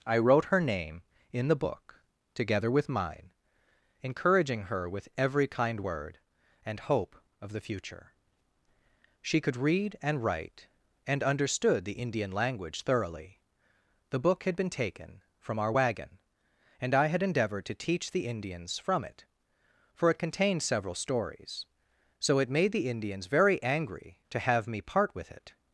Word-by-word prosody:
I 115 0 +3
wrote 130 +7 +7
her 190 -1 +4
name 90 - -3 0.3
in 125 +2 -2
the 160 - +6
book, 145 - -6 0.3
together 110 +2 +1
with 145 +3 +3
mine, 95 - -4 0.7
encouraging 135 - +3
her 90 -1 -4
with 100 +2 -9
every 135 +2 +3
kind 115 -5 -2
word 85 -7 -6 0.4
and - - -7
hope - - 0 0.3
of 100 +1 -12
the 110 - -5
future. 105 -2 -10 1.1
She 160 - +2
could 125 - -1
read 185 - +1
and 145 -3 0
write, 80 -8 -4 0.4
and 140 +1 +1
understood 140 - +2
the 100 +1 -7
Indian 110 -5 -4
language 120 +6 -2
thoroughly. 95 - -2 0.7
The 130 - -1
book 180 +6 +3
had 185 -1 0
been 190 +1 -1
taken 125 - -6 0.2
from 110 - -5
our 110 +1 0
wagon, 120 -7 +1 0.6
and 125 +1 -3
I 140 +3 +7
had 180 +4 0
endeavored 105 - +1
to - - -5
teach 170 0 -2
the 180 -8 -2
Indians 95 -7 -6
from - - 0
it, - - -16 0.7
for 170 0 +4
it - - -1
contained 175 -1 +1
several 100 -4 -1
stories; - - -4 0.5
so 140 -2 +4
it 135 -1 0
made 175 +9 +3
the 170 - 0
Indians 105 -5 -5
very 190 - +5
angry 140 +4 -3
to - - -2
have 120 -3 +2
me 110 -3 -5
part 200 - +1
with - - -11
it. - - -19
125 Hz, 160 wpm, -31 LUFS, 105-155 Hz, 1.1 s, wrote